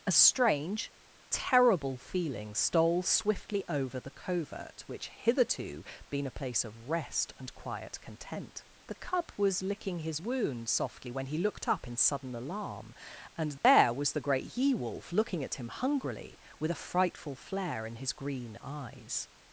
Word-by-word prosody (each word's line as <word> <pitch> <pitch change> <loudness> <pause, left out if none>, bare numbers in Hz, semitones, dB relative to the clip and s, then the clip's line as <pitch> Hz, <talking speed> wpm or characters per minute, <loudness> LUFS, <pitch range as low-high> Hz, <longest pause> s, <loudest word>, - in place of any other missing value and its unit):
A - - +3
strange, 210 - +7 0.4
terrible 215 - +4
feeling 125 - -4
stole 170 - +4
swiftly 205 0 +2
over 135 -5 -2
the 135 - -11
covert, 175 +1 -6
which - - -7
hitherto 75 +3 0 0.3
been 140 0 -2
a 135 - -4
place 125 -4 -1
of 115 +3 -13
rest 165 +1 -1
and - - -10
quiet - - -8
content. - - -10 0.2
The - - -7
cub 360 -2 -3
was 195 -2 +2
licking 190 -2 -3
his 160 -1 -4
wound 165 - -2
softly 125 - -1
when 135 +2 -4
he 150 +3 -4
looked 205 +6 -1
up - - 0
in 120 0 -8
sudden 130 +1 +3
alarm, 170 - -7 0.4
and 155 -2 -2
there 135 -3 +7
was 145 +3 0
the 150 - -2
great 140 -2 -1
he 270 +3 +3
wolf 145 - -5
looking 185 -5 +1
at - - -4
him 120 -3 -7
hungrily, 265 - -3 0.2
with 155 +2 0
a 170 - -3
frightful 175 -5 -1
flare 170 -5 -4
in 115 +1 -8
his 130 +2 -2
green 130 -6 -7
eyes. 140 -4 -6
150 Hz, 160 wpm, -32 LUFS, 130-190 Hz, 0.4 s, strange